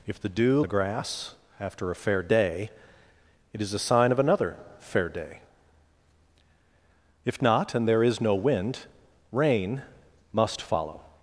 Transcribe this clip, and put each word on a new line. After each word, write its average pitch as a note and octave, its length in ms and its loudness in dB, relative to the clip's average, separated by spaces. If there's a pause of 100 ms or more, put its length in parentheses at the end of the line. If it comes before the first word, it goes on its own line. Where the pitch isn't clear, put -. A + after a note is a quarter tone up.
If G#2 120 -8
the G#2 100 -6
dew B2 320 2
the - 60 0
grass G2+ 680 -4 (240)
after F#2+ 320 -6
a - 40 -4
fair G2 260 0
day, G2 500 0 (840)
it G#2+ 80 -8
is G2+ 120 -4
a G2+ 60 -4
sign B2 320 4
of B2 80 2
another C#3 380 0 (220)
fair F2+ 300 -2
day. D#2+ 300 -12 (1800)
If - 180 -4
not, B2 320 2
and A2+ 140 0
there A2+ 160 4
is A#2+ 160 2
no G#2+ 160 2
wind, A2 440 0 (520)
rain B2 520 0 (500)
must G#2+ 280 0
follow. D#2+ 420 -4 (180)